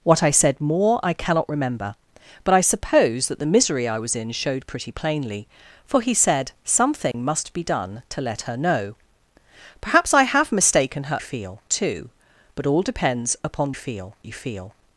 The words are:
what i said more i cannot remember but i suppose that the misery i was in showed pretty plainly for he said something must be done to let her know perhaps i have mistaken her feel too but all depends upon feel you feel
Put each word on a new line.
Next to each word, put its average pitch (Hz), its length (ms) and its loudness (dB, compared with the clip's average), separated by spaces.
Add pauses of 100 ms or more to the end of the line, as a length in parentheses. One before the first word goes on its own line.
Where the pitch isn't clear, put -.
what 165 200 6
i 151 80 4
said 139 280 4
more 185 440 2
i 175 100 0
cannot 160 340 0
remember 123 460 -4 (500)
but 190 120 4
i 185 60 6
suppose 175 680 2
that 135 100 -4
the 151 160 0
misery 147 340 4
i 110 120 -2
was 113 160 -4
in 113 160 -6
showed 131 340 -4
pretty - 260 -10
plainly 131 560 -4 (380)
for 262 160 2
he 233 140 0
said 139 380 2 (100)
something 202 600 0
must 147 300 -4
be 175 100 -6
done 110 460 -4
to - 120 -6
let 117 200 -4
her 120 160 -6
know 127 380 0 (840)
perhaps - 320 0
i 277 120 6
have - 280 2
mistaken 147 520 2
her 139 180 -4
feel 95 500 -10
too 131 400 -4 (460)
but 139 100 -4
all 147 160 2
depends 127 600 -2
upon 143 320 -4
feel 98 480 -10
you 113 100 -14
feel 104 420 -10 (220)